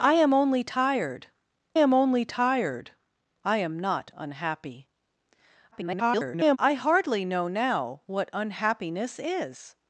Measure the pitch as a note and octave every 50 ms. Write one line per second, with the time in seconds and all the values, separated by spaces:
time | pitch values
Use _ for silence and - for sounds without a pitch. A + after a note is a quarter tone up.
0 | - C4+ D#4 E4+ D#4 C#4 C4+ C4+ C#4+ C#4 C4 B3+ B3 - - B3+ B3+ C4+ C#4 A#3+
1 | E3+ C#3 B2 A#2+ - _ _ _ _ _ _ _ _ _ _ D#4+ D4 C4 B3+ C4
2 | C4+ C4 B3+ B3 A#3 - - - B3 B3 C4 B3+ G#3 D3+ B2+ A#2+ B2 - _ _
3 | _ _ _ _ _ _ _ _ _ F#3+ G#3+ A3 F#3 D#3+ D#3+ E3 F3+ G3 F3+ -
4 | - - _ - D#3+ C#3+ C#3+ C#3 E3+ D#3+ D#3 _ - C#3+ A#2+ B2+ C#3 _ _ _
5 | _ _ _ _ _ _ _ _ _ _ _ _ _ _ _ - F3 E3+ F#3 F#3
6 | A3+ A#3 A#3+ G#3+ C#3+ C3 A#2+ E3 D#4+ D4+ C#4 - - C4+ D4 B3 A#3+ D4+ E4 F#4+
7 | F#4 D#4+ A#3 G3+ F#3 F3+ F#3 F3+ F3 F3 F#3 G#3 A#3+ C4 A3+ D#3+ B2+ A#2+ C3 C#3+
8 | _ - F#3+ G3 F#3+ - - G3 G#3+ G#3+ F#3+ F#3+ G#3+ G#3+ A3+ - F#3 E3 E3 F#3
9 | A#3 B3 - - - D#4 F#4 F4+ G#3+ C3 B2+ - - - _ _ _